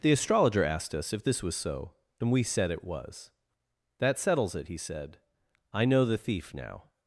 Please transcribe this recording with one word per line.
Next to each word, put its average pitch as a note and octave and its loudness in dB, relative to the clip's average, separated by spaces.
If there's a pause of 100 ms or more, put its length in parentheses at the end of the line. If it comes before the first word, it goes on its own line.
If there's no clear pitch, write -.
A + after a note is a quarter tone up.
The D3+ 6
astrologer C#3 4
asked D#2+ -2
us D2+ -4
if G#2 -6
this - 0
was F2 -2
so, C#2+ -6 (260)
and A#2 0
we B2+ 4
said G2 0
it E2 -6
was. - -10 (680)
"That C3+ 0
settles B2+ 0
it," D2 -6
he E2+ -8
said. D2 -10 (540)
"I A2 2
know C3 6
the A2+ 0
thief - -4
now. B1+ -12 (140)